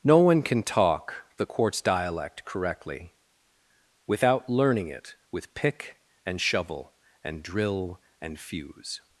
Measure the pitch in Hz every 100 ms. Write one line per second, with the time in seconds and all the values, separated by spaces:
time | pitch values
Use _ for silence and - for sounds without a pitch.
0 | 139 160 175 165 - 117 - - 90 78
1 | - - - - 104 - 110 - - 92
2 | 90 82 76 - - 98 90 80 78 67
3 | 85 _ _ _ _ _ _ _ _ _
4 | - 104 127 127 - 123 139 117 85 65
5 | - - _ 87 - - 147 - - -
6 | _ _ - 90 - 101 82 76 - _
7 | _ _ - 78 78 98 104 98 90 90
8 | _ _ 80 78 - 85 71 - - -
9 | _ _